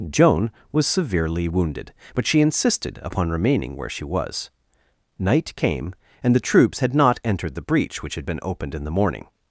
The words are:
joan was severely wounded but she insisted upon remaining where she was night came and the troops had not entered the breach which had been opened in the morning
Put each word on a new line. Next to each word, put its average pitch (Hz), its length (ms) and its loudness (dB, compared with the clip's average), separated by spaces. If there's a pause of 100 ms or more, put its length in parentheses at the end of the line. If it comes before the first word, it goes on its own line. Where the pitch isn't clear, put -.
joan 110 420 4 (200)
was 147 160 0
severely 85 600 -2
wounded 82 460 -2 (220)
but - 100 -2
she 151 160 4
insisted - 600 0
upon 87 260 -2
remaining 82 460 0
where 65 140 -8
she - 140 -10
was 78 460 -6 (720)
night 110 360 0
came 82 380 -2 (300)
and 123 120 4
the 127 40 6
troops - 400 4
had 131 160 0
not 135 280 4
entered 92 320 -2
the 80 60 -6
breach 147 400 -2
which - 140 -10
had 71 100 -6
been 80 160 -4
opened 78 320 -6
in 73 100 -6
the 76 80 -4
morning 80 360 0 (240)